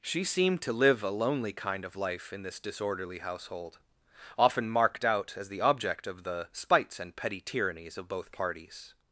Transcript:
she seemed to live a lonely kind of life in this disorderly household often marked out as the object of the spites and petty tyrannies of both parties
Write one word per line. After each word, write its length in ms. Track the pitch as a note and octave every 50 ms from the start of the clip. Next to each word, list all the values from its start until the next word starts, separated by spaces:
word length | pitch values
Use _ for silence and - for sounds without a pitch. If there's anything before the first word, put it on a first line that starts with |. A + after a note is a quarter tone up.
she 220 | - - - E3 F#3+
seemed 400 | - - F#3 F#3 F#3 F#3 E3+ -
to 100 | C3+ A2+
live 300 | A#2 C3 C#3 C3 G#2+ G#2
a 80 | G2
lonely 420 | G2+ G#2+ A2 B2+ D3 C3+ A2+ G#2 F#2+
kind 320 | - - G2+ F#2+ G2 F#2
of 100 | F#2 F2+
life 380 | G2 G2 F#2 F2+ F2 - - G2
in 80 | G2
this 180 | G2 F#2 - -
disorderly 600 | - G#2 - - G#2+ G2+ G2 F#2 F#2 F2+ F#2 F2
household 580 | - F#2 F2+ F2 - - F#2+ F2 F2 E2 - _ _ _ _ _ _ _ _ - - - -
often 320 | - B2 B2 - B2+ A#2
marked 380 | A2 A2+ A#2 A2+ A2+ - - -
out 320 | A2+ A2 G2+ G2+ - -
as 100 | F#2+ G2+
the 140 | G2 G2 F2+
object 460 | G#2 C3+ D3 B2 A2 F#2+ F2 - -
of 160 | G2+ F#2 F2+ F2
the 260 | F#2 F2 F2 E2+ -
spites 480 | _ - - _ F3+ D#3 A2+ - - -
and 160 | F2+ F2+ -
petty 240 | - - A2+ G#2 F#2
tyrannies 580 | _ - - B2+ G#2 F#2 E2+ E2 E2 E2 - G2
of 100 | F#2 F2
both 220 | G2 F#2 E2+ -
parties 640 | - - F#2+ F2+ E2 E2 E2 - - - - - - _ _ _